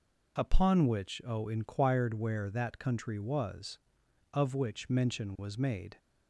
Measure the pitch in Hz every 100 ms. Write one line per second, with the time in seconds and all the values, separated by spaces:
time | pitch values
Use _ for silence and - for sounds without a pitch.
0 | _ _ _ - 123 - 185 185 135 107
1 | 95 - - 110 110 113 107 - 135 127
2 | 120 110 113 110 101 110 117 - 131 117
3 | - 104 104 143 104 90 95 - _ _
4 | _ _ _ 143 139 135 123 - - 127
5 | 123 - 104 95 101 104 135 101 95 -
6 | _ _